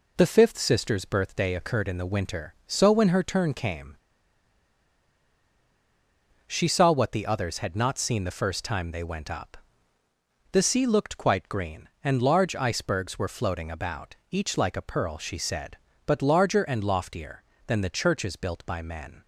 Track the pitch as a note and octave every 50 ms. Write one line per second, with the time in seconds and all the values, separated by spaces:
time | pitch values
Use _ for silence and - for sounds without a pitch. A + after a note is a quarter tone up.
0 | _ _ _ - F3+ - - A3 A3+ A3 - - - - C3 G#2 - - A2+ F#2+
1 | - - - G2+ F#2+ - - - G2+ F#2 F2+ F2+ - - - A2 G2 F#2 F2+ F2+
2 | F2+ F#2 G2+ G2+ F#2+ - - E2+ D2 E2+ _ _ _ - - - F#3+ G#3 G#3+ A3
3 | A3 F#3 E3+ F#3+ E3+ - - F#3+ F3+ D#3+ B2 - - G#2+ E2+ C#2+ C#2 C#2+ C#2+ _
4 | _ _ _ _ _ _ _ _ _ _ _ _ _ _ _ _ _ _ _ _
5 | _ _ _ _ _ _ _ _ _ _ _ _ _ _ _ _ _ _ _ _
6 | _ _ _ _ _ _ _ _ _ _ - - E3+ D#3+ - - F#3 E3+ E3 C3
7 | A2+ - - G#2+ G2+ G2+ A2 - F#2+ E2+ - - - F#2+ E2 G#2 A#2+ C3 C3 -
8 | - - B2+ G#2+ F#2 F2+ - - A#2+ G2 F2+ - - - A2 F#2+ E2+ E2 E2+ E2+
9 | E2+ E2 E2+ D#2 D2+ - F#2+ C2+ - _ - - _ _ _ _ _ _ _ _
10 | _ _ _ _ _ _ _ _ _ _ - G3 F#3 - - B3+ C4 B3 G#3+ G#3
11 | - - - - - C3+ G2+ F#2 - _ - G2+ F2+ D#2+ D#2 - - - _ _
12 | - C#3 C3+ B2 A#2 C3+ D#3 F#3 F#3+ E3+ - - C3+ B2 G#2+ - - - G#2 F#2
13 | F2+ - - - G2+ F2+ - - A#2+ G2 F2+ E2 E2 D#2+ E2 D#2+ F#2+ F2+ E2 C#2
14 | - _ - _ _ _ - F#3+ G3+ - - D#3 A#2 F#2 - - - - - D#3
15 | A2 E2 D2+ D2+ - - - E2 - - F#2 D#2 C#2 - - _ _ _ _ _
16 | _ - D3+ - C#3 C#3 D3+ F3 G3 F#3 - G#3 F#3+ - C3 A2 G2 G2+ F#2+ F2+
17 | - - - F2 D#2 C#2+ - - _ _ _ _ _ - A#2+ G#2+ F#2+ F2+ - -
18 | - F3 D#3+ - - A#2 - - - F#2 F2 _ - - F2 E2+ E2 E2 E2 E2
19 | - - - - _